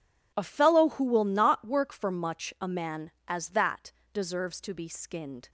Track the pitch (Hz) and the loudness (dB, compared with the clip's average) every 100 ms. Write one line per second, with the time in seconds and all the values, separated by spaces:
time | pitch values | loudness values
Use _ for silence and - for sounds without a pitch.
0 | _ _ _ - 190 - 294 330 320 - | _ _ _ -8 -8 4 6 8 4 2
1 | 262 233 208 196 226 - 214 277 277 - | 2 2 2 4 4 2 -2 -2 -2 -4
2 | 202 180 165 165 - - 185 180 165 156 | -4 -2 -4 -6 -10 -8 -6 -4 -4 -8
3 | 156 _ - 175 165 196 180 - - _ | -10 _ -8 -6 -2 0 0 -2 -16 _
4 | _ 208 180 180 180 - - 175 165 - | _ -6 -4 -4 -6 -8 -10 -10 -10 -12
5 | - 170 147 127 - | -10 -10 -10 -12 -14